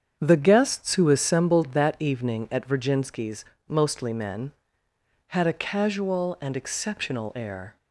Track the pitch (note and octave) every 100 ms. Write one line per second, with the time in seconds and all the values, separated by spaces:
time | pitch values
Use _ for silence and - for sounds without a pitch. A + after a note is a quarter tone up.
0 | _ _ D3+ E3 D3+ G#3+ C#4 - - -
1 | D#3+ C#3 - E3+ E3+ E3+ D#3 D3 D3+ -
2 | D3+ C3 A#2+ A2+ A2+ B2+ B2 C3+ B2 C3+
3 | C3+ - A2 G#2+ - _ _ D3+ D3+ -
4 | A#2+ A2+ G#2 G2+ C3+ _ _ _ _ _
5 | _ _ _ F3 E3 D#3 - G3+ G#3 G3+
6 | F#3+ F#3 F3+ F3+ C#3 C3 - - G#3+ G#3
7 | - B2+ A2 B2 A2 F#2+ F#2 _ _